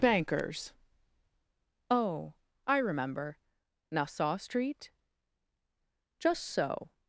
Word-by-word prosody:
"Bankers." 215 -11 +3 1.2
"Oh, 190 - +2 0.3
I 275 +2 +6
remember; 145 - -1 0.5
Nassau 150 +1 +1
street?" 265 - -2 1.3
"Just 335 0 +3
so." - - -1
190 Hz, 70 wpm, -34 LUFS, -, 1.3 s, I